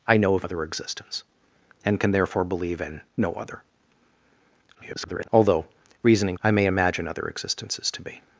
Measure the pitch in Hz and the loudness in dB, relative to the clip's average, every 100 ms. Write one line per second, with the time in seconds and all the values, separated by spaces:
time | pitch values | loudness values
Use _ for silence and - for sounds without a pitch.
0 | - 110 98 95 87 87 78 - - - | 4 4 4 0 -2 -6 -6 -8 -10 -12
1 | - - _ _ _ _ _ _ 104 101 | -12 -16 _ _ _ _ _ _ -2 0
2 | 104 98 90 98 90 90 87 85 78 78 | 2 2 2 0 -2 -4 -4 -6 -8 -12
3 | - - 92 - 113 - _ _ _ _ | -10 -2 -2 -2 -12 -16 _ _ _ _
4 | _ _ _ _ _ _ _ _ - - | _ _ _ _ _ _ _ _ -14 -12
5 | - 87 - 113 104 82 - _ _ _ | -8 -8 4 6 6 2 -2 _ _ _
6 | 117 110 98 92 110 104 98 95 90 87 | 4 4 2 0 2 4 4 4 2 0
7 | 82 78 78 - - - - - - - | -6 -6 -8 -8 -8 -8 -8 -8 -8 -8
8 | 87 - _ | -14 -16 _